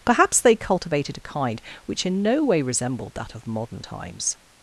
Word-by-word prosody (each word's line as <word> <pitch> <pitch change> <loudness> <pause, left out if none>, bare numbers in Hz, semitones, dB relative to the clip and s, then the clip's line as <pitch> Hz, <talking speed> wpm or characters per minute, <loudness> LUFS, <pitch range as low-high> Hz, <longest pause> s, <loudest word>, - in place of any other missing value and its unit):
Perhaps 345 +11 +6
they 240 -3 +7
cultivated 175 -9 -2
a - - -15
kind 125 -6 -5 0.2
which - - -3
in 185 +1 -1
no 240 +9 +2
way 200 - +3
resembled 125 -4 -3
that 115 +1 -10
of 115 +2 -16
modern 115 0 -8
times. - - -5
145 Hz, 180 wpm, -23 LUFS, -, 0.2 s, they